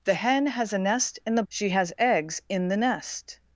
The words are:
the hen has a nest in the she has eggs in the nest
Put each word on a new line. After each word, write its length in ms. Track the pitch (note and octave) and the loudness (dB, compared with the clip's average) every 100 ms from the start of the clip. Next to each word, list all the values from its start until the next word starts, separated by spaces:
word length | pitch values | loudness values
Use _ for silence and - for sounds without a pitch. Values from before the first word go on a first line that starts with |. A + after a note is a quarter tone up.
the 100 | - | 0
hen 320 | F3+ A3 C4+ C#4+ | 0 2 2 2
has 260 | A#3+ A3 | -2 -2
a 60 | G3+ | 0
nest 400 | F#3+ A#3+ - - - | 0 0 -2 -4 0
in 80 | |
the 80 | A3+ G#3 | 0 0
she 200 | - G#3 | -4 0
has 240 | F#3 F3 - | 0 0 0
eggs 440 | B3 F#3+ D#3 - _ | 2 2 0 -10 _
in 200 | F#3+ F3+ | -2 0
the 80 | G3+ | 0
nest 600 | B3+ F3 - - - - _ | 0 -2 -8 -14 -14 -20 _